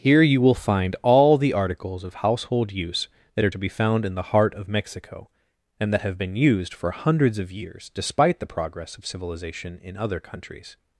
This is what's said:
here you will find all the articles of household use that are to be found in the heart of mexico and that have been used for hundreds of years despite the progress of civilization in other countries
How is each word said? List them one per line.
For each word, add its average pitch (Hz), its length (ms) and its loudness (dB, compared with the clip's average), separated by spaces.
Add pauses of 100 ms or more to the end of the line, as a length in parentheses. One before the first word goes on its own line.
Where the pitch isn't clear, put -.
here 147 220 6
you 139 180 6
will 127 140 6
find 95 480 0
all 139 340 6
the 135 160 2
articles 92 500 -4
of 90 120 -12
household 113 560 0
use 87 360 -6 (280)
that 110 100 2
are 101 60 2
to 95 100 -2
be 95 100 -6
found 110 380 0
in 95 80 -6
the 95 160 -8
heart 107 240 4
of 98 140 -12
mexico - 640 -8 (480)
and 104 120 -2
that 104 120 0
have 95 160 -4
been 95 160 -6
used 110 360 0
for 87 200 -6
hundreds 139 480 0
of 92 120 -8
years 92 440 -16
despite 147 440 0
the - 60 -8
progress 82 540 -10
of - 80 -20
civilization 87 720 -10
in 92 180 -14
other 101 240 -4
countries - 560 -18 (240)